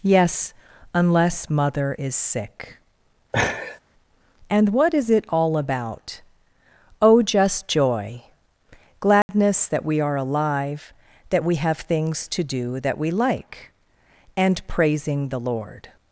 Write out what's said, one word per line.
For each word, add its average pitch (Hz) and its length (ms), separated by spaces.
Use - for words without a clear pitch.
"Yes, 190 540
unless 175 520
mother 143 500
is 135 180
sick." - 640
"And 208 220
what 294 240
is 247 160
it 220 180
all 160 300
about?" 127 640
"Oh 226 200
just 202 460
joy! 120 560
Gladness 202 640
that - 200
we 151 140
are 147 160
alive, 143 760
that 170 120
we 170 140
have 156 220
things 160 500
to 175 160
do 127 340
that 135 180
we 156 140
like, 214 640
and 185 320
praising 147 640
the 127 100
Lord." 117 480